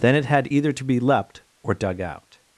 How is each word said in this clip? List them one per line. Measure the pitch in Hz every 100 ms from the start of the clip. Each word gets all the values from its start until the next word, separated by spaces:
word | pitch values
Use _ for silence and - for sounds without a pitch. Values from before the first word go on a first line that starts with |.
Then | 120
it | 143
had | 127 143 135
either | 143 147
to | 135
be | 135 123
leapt | 123 127 - - _ _
or | -
dug | 98 98 92
out. | 87 73 _ _ _